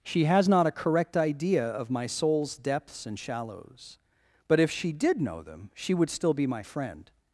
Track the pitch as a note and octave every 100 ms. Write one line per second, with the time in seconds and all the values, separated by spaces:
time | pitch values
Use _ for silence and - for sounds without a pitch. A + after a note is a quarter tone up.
0 | - F3+ D#3 F#3+ F#3+ F#3 E3 - E3+ E3
1 | E3+ F3 D3+ C#3+ E3+ F3 A#2 A2 A#2 B2+
2 | A#2+ - D#3 D#3 C#3+ - C#3 C#3 - -
3 | A#2 G2+ - A#2+ A2+ F#2+ - B2+ - -
4 | _ _ _ _ - D#3+ D#3+ - F3+ D3+
5 | D#4 D4+ B2 E2 D#2+ D#2 G#2 - - F3+
6 | D#3+ - E3+ C#3+ C3+ A#2 G2+ D3 B2+ D#2
7 | F2+ _ _